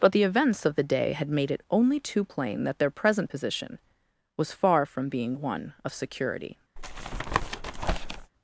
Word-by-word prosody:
But 195 - +7
the 205 0 +6
events 205 +4 +3
of 155 -1 +2
the 145 - +3
day 135 -1 +1
had 145 - -3
made 145 -1 +1
it - - -2
only 255 +6 +5
too 210 -8 -1
plain 140 - -4
that 135 - -3
their 145 -1 +4
present 210 +4 +2
position 140 - -5 0.6
was 155 0 -1
far 170 -7 +5
from 135 -1 -5
being 130 +1 -3
one 140 - -5
of - - -6
security. - - -5
150 Hz, 165 wpm, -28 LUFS, 140-200 Hz, 0.6 s, But